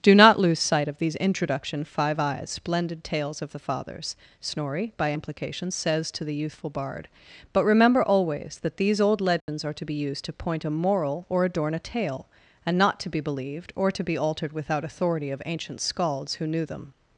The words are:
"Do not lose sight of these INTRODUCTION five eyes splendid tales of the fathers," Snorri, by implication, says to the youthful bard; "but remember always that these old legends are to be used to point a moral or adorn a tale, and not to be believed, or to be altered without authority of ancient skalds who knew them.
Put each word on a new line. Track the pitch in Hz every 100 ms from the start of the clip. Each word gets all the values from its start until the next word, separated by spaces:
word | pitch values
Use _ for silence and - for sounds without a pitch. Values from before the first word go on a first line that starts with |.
"Do | 208
not | 202 220 202
lose | 180 160
sight | - 156 147
of | 143
these | 165 151
INTRODUCTION | 190 185 170 131 - 147
five | 151 - 147 156
eyes | 143 143 -
splendid | - - 170 170 160
tales | - 156 147 156
of | 147
the | 143
fathers," | - 135 - - - - - _
Snorri, | - - 143 147 220 -
by | 151
implication, | 147 - 147 - 151 180
says | - 175 160 160
to | -
the | 151
youthful | 147 151 - 156
bard; | 143 135 - - _ - - -
"but | 196
remember | 185 220 233 254
always | - 196 175 143 - -
that | 160 -
these | 196 208
old | 208 214
legends | 185 170 - 151
are | 151
to | 151
be | 151
used | 147 143 139 -
to |
point | - 175 160
a | 156
moral | 156 175 202 143 156 175
or | 180
adorn | 180 175 151
a | 160
tale, | - 240 175 135 - _ _ _
and | - 180
not | 202 -
to | 175
be | 156
believed, | 151 139 131 147 -
or | - 190
to | 190
be | 180 156
altered | 156 156 151
without | 156 147 151
authority | 147 - 175 165 143
of | 135 -
ancient | 165 - -
skalds | - - 170 139 143
who | - 160
knew | 165
them. | 160 151 135 _ _